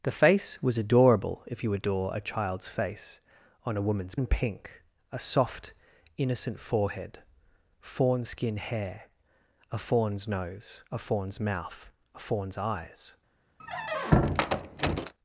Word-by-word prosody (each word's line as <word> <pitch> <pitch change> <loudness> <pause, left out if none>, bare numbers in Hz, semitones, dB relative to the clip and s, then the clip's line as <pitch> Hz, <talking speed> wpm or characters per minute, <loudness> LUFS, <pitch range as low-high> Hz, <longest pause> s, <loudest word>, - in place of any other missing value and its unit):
The - - 0
face 185 +2 +5
was 125 -3 +2
adorable 120 -1 +6
if 120 - -9
you 105 -4 +1
adore 95 -1 -1
a 105 - -3
child's 95 -3 -3
face - - -4 0.5
on 110 - -1
a 100 - 0
woman's 100 -3 -2
and 130 -3 -1
pink; 115 -7 -3 0.3
a - - -6
soft, - - +1 0.4
innocent 125 -3 -1
forehead; 105 -4 -2 0.6
fawn 125 -2 +1
skin 115 -1 -2
hair, 105 -3 -6 0.6
a - - -3
fawn's 105 -4 +1
nose, 95 0 -6
a 125 - -4
fawn's 100 -3 -3
mouth, 100 -5 -4 0.2
a - - -16
fawn's 95 -1 -3
eyes. 110 +1 -5
105 Hz, 120 wpm, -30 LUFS, 100-120 Hz, 0.6 s, adorable